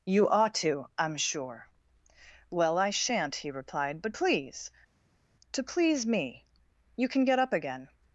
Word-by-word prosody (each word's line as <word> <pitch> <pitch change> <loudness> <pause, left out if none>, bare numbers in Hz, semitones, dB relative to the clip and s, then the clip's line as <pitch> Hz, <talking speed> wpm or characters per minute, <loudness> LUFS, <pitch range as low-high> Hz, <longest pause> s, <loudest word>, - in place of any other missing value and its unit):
You 195 +1 +5
ought 220 +1 +4
to, 145 -5 0
I'm 160 -1 0
sure." 130 -5 -3 0.8
"Well, 170 0 +2
I 195 +1 +3
shan't," 205 - 0
he 145 - -6
replied. 140 +2 -5
"But 220 +1 -5
please! 360 +4 -1 0.8
To 270 - -1
please 315 -4 +1
me! 200 - -2 0.5
You 255 +2 +1
can 265 +2 +2
get 260 0 +4
up 260 0 +2
again." 135 -4 -3
185 Hz, 145 wpm, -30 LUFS, 145-245 Hz, 0.8 s, You